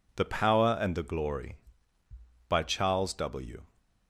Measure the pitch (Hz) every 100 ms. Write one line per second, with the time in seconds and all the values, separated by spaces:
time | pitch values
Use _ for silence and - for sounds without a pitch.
0 | _ - 98 - 107 110 117 113 101 85
1 | 78 82 76 69 - 69 - _ _ _
2 | _ - - _ _ 85 78 - 95 92
3 | 95 - 76 67 60 57 - _ _ _